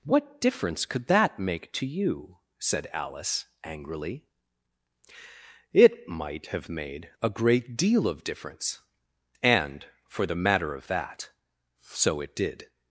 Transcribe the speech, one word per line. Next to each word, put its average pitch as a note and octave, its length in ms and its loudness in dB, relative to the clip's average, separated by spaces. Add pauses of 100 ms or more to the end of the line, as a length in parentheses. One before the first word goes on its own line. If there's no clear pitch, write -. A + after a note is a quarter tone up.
"What C#4+ 380 0
difference G2 440 0
could B2 220 -6
that G3 320 4
make F#2 340 -2
to - 120 -4
you?" C3 540 -4 (180)
said - 340 -4
Alice, C#2+ 540 -6 (180)
angrily. D#2 640 -8 (1500)
"It A#3 340 8
might D#2 400 -6
have E2+ 220 -6
made D2 420 -8 (100)
a A#2 80 0
great A#2 480 2
deal G3 300 4
of D#2+ 160 -4
difference. - 560 -8 (640)
And, D#2+ 420 2 (220)
for - 180 -2
the E2+ 100 -4
matter F2+ 380 2
of C2+ 140 -12
that, - 420 -6 (520)
so - 380 -2
it C#2+ 160 -10
did. E2 360 -6 (180)